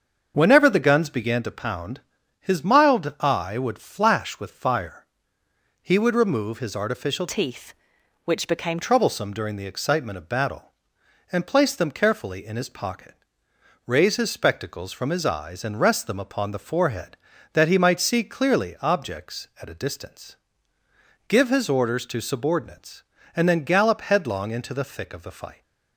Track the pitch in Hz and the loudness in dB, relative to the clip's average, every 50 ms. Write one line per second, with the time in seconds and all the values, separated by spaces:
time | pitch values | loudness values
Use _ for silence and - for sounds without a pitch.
0 | _ _ _ _ _ _ _ 143 156 196 262 294 285 277 - 156 135 147 143 151 | _ _ _ _ _ _ _ 4 6 8 8 8 8 6 4 4 4 6 4 4
1 | 170 147 - 127 107 117 117 123 117 107 - - - 117 98 87 85 95 131 - | 2 -2 -4 -4 -2 0 -2 -2 -2 -6 -10 -6 -8 -6 -6 -6 -8 -10 -10 -12
2 | _ _ _ _ _ _ _ _ _ - 190 160 139 185 240 294 302 285 262 214 | _ _ _ _ _ _ _ _ _ -2 -2 -2 2 4 6 6 6 6 4 2
3 | 160 147 - _ - 143 127 95 85 92 104 123 131 117 107 - - - - - | 0 -6 -6 _ 0 0 2 0 -2 -4 -6 -4 -4 -4 -6 -8 -16 -20 -6 0
4 | 202 226 208 - - - - _ 104 92 _ _ - 127 123 107 90 85 - - | 2 2 2 2 -2 -8 -10 _ -12 -14 _ _ -2 -2 -2 0 -4 -8 -14 -20
5 | _ _ _ _ _ _ _ _ _ _ _ _ _ _ _ _ _ - 180 202 | _ _ _ _ _ _ _ _ _ _ _ _ _ _ _ _ _ 0 2 2
6 | 220 233 214 240 226 202 143 113 101 107 113 - 131 104 - 104 101 107 123 - | 2 2 2 2 0 2 0 -2 -2 -4 -6 -6 -8 -6 -4 -6 -4 -4 -4 -4
7 | - 147 139 - 180 170 - - 170 131 120 - - - - _ _ _ _ _ | -4 -6 -4 -4 -6 -4 -2 -2 -2 -4 -4 -12 -20 -20 -20 _ _ _ _ _
8 | _ _ _ _ _ - 170 - - - 175 - - 170 165 170 - - 247 254 | _ _ _ _ _ -4 -2 -2 -2 -4 -4 -4 -2 -6 -6 -6 0 2 2 4
9 | 220 147 - - 107 101 98 110 107 107 104 98 98 98 - - - - 143 160 | 4 2 0 -2 -8 -8 -6 -6 -6 -6 -6 -8 -10 -10 -10 -6 -2 0 0 0
10 | 131 110 98 92 82 _ 120 127 139 139 - - - _ _ _ _ _ _ _ | -2 -6 -10 -12 -8 _ -4 -2 -2 -4 -6 -10 -16 _ _ _ _ _ _ _
11 | _ _ _ _ _ _ - 180 170 - - 269 294 - - - 180 151 - - | _ _ _ _ _ _ -4 -4 -4 2 2 2 2 2 2 -2 -2 -2 0 2
12 | 208 214 - - - 98 90 95 - 110 110 117 131 - _ - 107 92 92 - | 2 2 2 0 -6 -10 -10 -10 -10 -8 -6 -6 -6 -8 _ -8 -8 -8 -8 -10
13 | - - _ _ _ _ _ _ _ _ _ _ _ _ _ _ _ - 120 139 | -18 -20 _ _ _ _ _ _ _ _ _ _ _ _ _ _ _ 0 2 4
14 | 175 208 202 - 233 - - - - 143 - - - 87 - 90 90 92 - - | 4 4 2 -2 -4 -4 -4 2 2 2 2 0 -10 -14 -12 -12 -12 -12 -8 -6
15 | 127 139 170 185 156 127 85 76 73 80 92 92 - 107 104 107 160 214 226 - | -6 -4 -4 -2 -2 -2 -2 -2 -8 -12 -12 -10 -8 -8 -4 0 2 2 2 0
16 | - - 101 95 95 _ - - 101 101 101 98 - - 156 170 185 151 107 90 | -6 -6 -8 -8 -8 _ -6 -6 -4 -4 -6 -10 -8 -4 -2 0 0 0 -2 -6
17 | 85 - - _ _ _ _ - - _ _ 156 160 156 185 185 180 180 180 - | -10 -14 -20 _ _ _ _ -20 -20 _ _ 2 4 4 4 4 4 4 4 2
18 | - - 240 240 202 - - - 262 277 247 147 98 87 85 - - 143 175 170 | 0 0 0 0 -2 -4 -4 -2 2 2 2 2 0 -4 -8 -4 -2 -2 -2 -2
19 | 127 - 82 76 - - - - - _ _ - - - 85 80 - 139 - - | -4 -10 -10 -12 -12 -14 -16 -16 -16 _ _ -18 -16 -16 -10 -6 -6 -6 -6 -8
20 | - - _ - - - - _ _ _ _ _ _ _ _ _ _ _ _ _ | -14 -18 _ -20 -20 -20 -20 _ _ _ _ _ _ _ _ _ _ _ _ _
21 | _ _ _ _ _ _ 196 240 277 233 262 277 226 151 139 131 123 113 120 123 | _ _ _ _ _ _ 4 4 4 4 2 0 0 0 2 2 2 0 -2 -4
22 | - - - 117 - - 143 120 127 151 175 160 113 101 - - _ - - - | -6 -6 -8 -6 -4 -4 -6 -4 -2 -2 -2 -2 -4 -8 -20 -20 _ -20 -20 -20
23 | _ _ _ _ _ _ _ 170 165 180 175 170 139 139 175 190 214 226 214 - | _ _ _ _ _ _ _ 0 2 2 2 0 0 2 2 4 4 4 2 0
24 | - - 202 202 165 120 98 95 98 110 113 120 - - 123 135 127 - - - | 0 2 2 2 2 -2 -4 -4 -4 -4 -6 -6 -6 -6 -6 -6 -6 -8 -8 -12
25 | 95 - - 87 - 95 - - - - - _ _ _ _ _ _ _ _ | -12 -12 -12 -14 -14 -16 -14 -14 -14 -16 -16 _ _ _ _ _ _ _ _